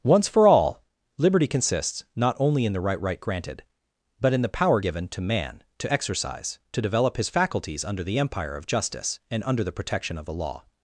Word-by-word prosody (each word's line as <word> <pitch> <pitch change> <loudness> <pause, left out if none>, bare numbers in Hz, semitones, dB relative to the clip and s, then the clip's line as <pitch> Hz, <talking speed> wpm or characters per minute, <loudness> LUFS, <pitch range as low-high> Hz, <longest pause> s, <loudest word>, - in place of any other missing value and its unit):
"Once 190 +10 +6
for 215 -1 +7
all: 200 - +6 0.4
liberty 180 0 +5
consists, 135 -2 -1
not 120 +1 +2
only 140 -2 +3
in 105 - -1
the 95 - -3
right 95 -1 -1
right 95 -1 -4
granted, 90 -3 -6 0.6
but 130 -1 +3
in 130 - +2
the 120 - -3
power 180 - +4
given 90 -2 -4
to - - -8
man, 90 - -3 0.2
to - - -4
exercise, - - -2
to - - -3
develop - - +1
his - - -1
faculties 75 -1 -1
under 100 -3 -5
the 100 +8 -2
empire 85 - -3
of 70 - -12
justice, - - -2
and 110 -1 -3
under 125 -4 0
the 90 - -5
protection 85 - -5
of 75 - -12
the 80 - -8
law. 80 -2 -7
110 Hz, 205 wpm, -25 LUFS, 90-135 Hz, 0.6 s, for